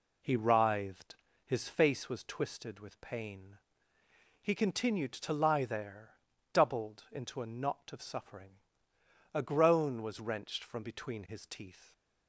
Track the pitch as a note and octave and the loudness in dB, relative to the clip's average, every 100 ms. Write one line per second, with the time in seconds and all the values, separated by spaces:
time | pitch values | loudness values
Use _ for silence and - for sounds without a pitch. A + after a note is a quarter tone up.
0 | _ _ - B2 A2 A2+ A2 G#2 G2 F#2 | _ _ -2 2 6 6 6 2 -4 -10
1 | - - _ _ _ B2 - - D#3 B2+ | -20 -20 _ _ _ -2 -2 4 4 4
2 | - A#2+ - - D3 - A#2 G2+ G#2 - | -6 -8 -8 -6 -6 -4 -12 -12 -16 -16
3 | - A#2+ G#2+ F#2+ F#2+ G2+ _ _ _ _ | -10 -8 -8 -12 -18 -20 _ _ _ _
4 | _ _ _ _ - G3+ G#3 - A#3+ G3+ | _ _ _ _ -4 0 0 2 0 0
5 | C3 - - D3+ D#3 D3+ B2 A2 G2+ G2 | -2 -4 -4 2 4 4 0 -4 -6 -14
6 | A2 _ _ _ _ F3+ D3 B2+ G#2+ G#2+ | -20 _ _ _ _ 4 4 4 -6 -12
7 | - D3 A#2+ C#3 A2+ A#2+ C#3 - - C3 | -12 -10 -8 -8 -8 -4 -4 -4 -10 -14
8 | - B2 - G2 F#2+ G2 _ _ _ _ | -8 -10 -10 -20 -20 -20 _ _ _ _
9 | _ _ _ D3+ C3 D3 D#3+ E3 D3 A#2 | _ _ _ -6 0 6 6 6 4 -2
10 | A2 G#2 A2 G#2+ - - - B2+ A2 - | -6 -6 -4 -4 -4 -10 -8 -8 -8 -8
11 | - A2+ F#2+ G#2+ - - G2 - - _ | -8 -8 -8 -12 -12 -14 -14 -18 -20 _
12 | _ _ | _ _